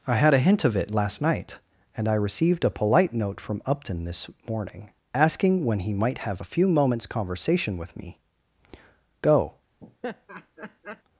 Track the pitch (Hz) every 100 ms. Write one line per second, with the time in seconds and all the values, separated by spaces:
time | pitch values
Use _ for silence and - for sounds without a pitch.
0 | - 113 151 135 147 202 131 104 85 107
1 | 104 - 156 131 - - _ _ _ -
2 | 107 110 104 - 165 170 120 - 107 131
3 | 190 117 101 98 - 104 - 143 - 85
4 | 85 - - - - 110 95 90 104 _
5 | _ 131 156 - 190 185 131 104 98 101
6 | 113 127 117 95 - - 190 160 139 117
7 | - 120 92 90 - 180 - 90 82 -
8 | 85 - _ _ _ _ _ - - _
9 | _ _ 151 147 76 _ _ _ - _
10 | 247 - _ 180 _ - 202 _ - 220
11 | _